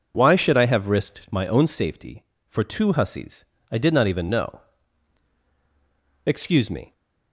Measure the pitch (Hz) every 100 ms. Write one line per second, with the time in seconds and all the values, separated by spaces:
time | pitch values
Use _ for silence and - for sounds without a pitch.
0 | _ - 131 185 - 127 120 117 98 101
1 | - - - 95 92 117 156 - 85 -
2 | - - _ _ _ - 107 - 214 156
3 | 104 - - - _ _ _ 113 151 156
4 | 104 90 87 113 - - _ _ _ _
5 | _ _ _ _ _ _ _ _ _ _
6 | _ _ - - - 165 104 71 - _
7 | _ _ _